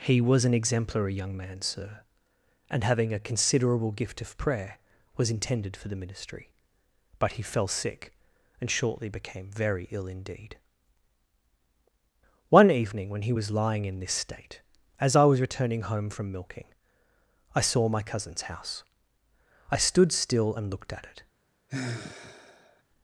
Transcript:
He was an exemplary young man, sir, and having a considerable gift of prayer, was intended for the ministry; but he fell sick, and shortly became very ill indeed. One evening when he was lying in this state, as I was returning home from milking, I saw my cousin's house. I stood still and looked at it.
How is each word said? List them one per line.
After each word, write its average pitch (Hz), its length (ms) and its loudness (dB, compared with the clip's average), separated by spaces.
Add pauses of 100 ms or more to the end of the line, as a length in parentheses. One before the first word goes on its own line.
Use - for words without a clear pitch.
He 127 160 4
was 123 260 6
an 123 80 4
exemplary 113 600 0
young 95 240 -6
man, 92 240 -10
sir, 98 380 -8 (720)
and 127 120 0
having 113 300 2
a 104 60 -2
considerable 120 720 2
gift - 280 -6
of - 160 -10
prayer, 107 440 -4 (360)
was 120 140 0
intended 107 480 -4
for - 120 -12
the 101 60 -6
ministry; - 540 -12 (720)
but 107 140 2
he 107 100 -8
fell 101 240 0
sick, - 440 -6 (480)
and 123 120 -4
shortly 113 380 -2
became 98 420 -12
very 101 400 -2
ill 98 160 -6
indeed. 92 500 -12 (1900)
One 196 220 12
evening 107 380 -2
when 104 120 -6
he 117 120 0
was 107 200 -2
lying 107 340 0
in 95 140 -6
this 92 140 -6
state, - 480 -8 (400)
as 135 160 4
I 147 80 8
was 139 160 6
returning 117 400 -2
home 104 300 -4
from 104 220 -6
milking, - 440 -12 (800)
I 143 60 4
saw 113 280 4
my 107 140 0
cousin's 98 400 -8
house. - 420 -12 (840)
I 143 80 0
stood 175 340 6
still 113 420 0
and 104 180 -4
looked - 200 -10
at - 120 -12
it. - 180 -20 (1800)